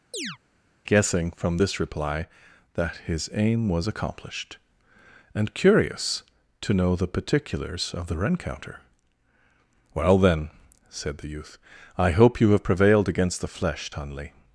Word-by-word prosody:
Guessing 95 -5 +3
from 85 -1 -3
this 100 0 +1
reply, 75 +2 -4 0.5
that - - -3
his 80 -1 -5
aim 110 0 +1
was 85 +2 -1
accomplished, 105 - -7 0.7
and 105 0 -3
curious - - +3 0.4
to - - -1
know 90 -1 +2
the - - -1
particulars - - -3
of 85 0 -7
the 85 -2 -5
rencounter, 180 - -4 1.1
"Well, 95 +1 +5
then," 80 -5 +3 0.4
said - - -7
the 75 - -12
youth, 75 +1 -13 0.4
"I 90 0 +3
hope 120 +5 +6
you 110 -3 +5
have 105 -1 +4
prevailed 100 +1 +5
against 90 0 0
the - - -5
flesh, - - -5
Tunley." 70 0 -11
90 Hz, 130 wpm, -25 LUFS, 85-105 Hz, 1.1 s, hope